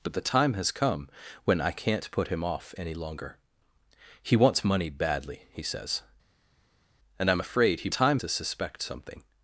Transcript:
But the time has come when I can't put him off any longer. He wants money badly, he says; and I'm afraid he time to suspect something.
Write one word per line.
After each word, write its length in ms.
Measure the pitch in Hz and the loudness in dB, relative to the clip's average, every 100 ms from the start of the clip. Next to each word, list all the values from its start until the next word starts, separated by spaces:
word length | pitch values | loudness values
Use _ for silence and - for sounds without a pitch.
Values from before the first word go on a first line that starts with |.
But 100 | 87 | -4
the 80 | 92 | -4
time 340 | - 131 143 | 2 2 4
has 160 | 98 90 | 2 -2
come 380 | - 135 78 69 - - - | 0 0 0 -8 -16 -18 -4
when 160 | - 87 | 0 2
I 100 | 78 | 2
can't 400 | - - 107 - | -2 -2 -2 -2
put 180 | - 90 | -4 -2
him 140 | 82 | -2
off 300 | 85 - - - | -2 -4 -8 -10
any 180 | 85 | -8
longer. 420 | 80 80 78 - - _ _ _ _ _ _ - - | -6 -6 -8 -10 -14 _ _ _ _ _ _ -20 -16
He 140 | - 113 | 2 6
wants 280 | 127 - | 6 6
money 240 | 101 95 82 | 2 2 0
badly, 540 | 71 80 71 71 71 - | -2 0 0 -4 -12 -12
he 100 | - | -10
says; 400 | - - - - - _ _ _ _ _ _ _ _ _ _ _ | -8 -8 -6 -8 -10 _ _ _ _ _ _ _ _ _ _ _
and 120 | 95 | 2
I'm 100 | 90 | 2
afraid 400 | - 123 113 85 | 0 4 4 2
he 80 | 92 | -4
time 340 | - 135 143 | 2 2 2
to 120 | 82 | -2
suspect 520 | - - - 87 - | -6 -6 -6 -8 -6
something. 440 | - 76 - - - _ | -10 -8 -12 -16 -18 _